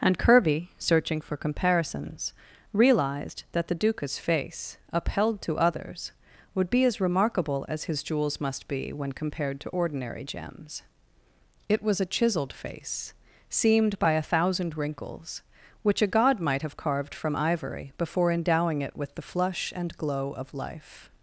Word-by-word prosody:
And 185 -1 +4
Kirby, 175 -9 +6
searching 160 -1 +2
for 150 -1 -6
comparisons, 150 - -1 0.4
realized 200 - +3
that 170 0 -1
the 175 - 0
Duca's 170 -7 0
face, 165 -1 -2
upheld 205 +5 +1
to 160 -2 -2
others, 170 +1 0 0.4
would 185 -2 +1
be 250 +4 +4
as 250 -4 +3
remarkable 180 -6 +1
as 155 0 -3
his 155 -3 -2
jewels 150 -2 -2
must 135 -1 -4
be 135 -2 -4
when 140 -1 -5
compared 145 -1 -4
to - - -7
ordinary 150 -9 -3
gems. 150 +3 -9 0.9
It 215 +1 +3
was 205 -2 +2
a - - +2
chiseled 185 - +1
face, - - -7 0.4
seamed 220 -2 +4
by 160 - +4
a 155 0 +1
thousand 175 0 +1
wrinkles, 150 +2 -6 0.4
which 205 0 +3
a 210 - +5
god 230 +5 +4
might 140 -4 0
have 155 -2 -6
carved 140 -2 -2
from 155 -2 -2
ivory 155 -3 -2
before 175 +1 +1
endowing 170 -2 +2
it 140 - -6
with 140 -1 -6
the - - -7
flush 180 0 -2
and 175 -2 -5
glow 140 -2 -2
of 130 +1 -9
life. 150 +3 -10
165 Hz, 155 wpm, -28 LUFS, 145-185 Hz, 0.9 s, Kirby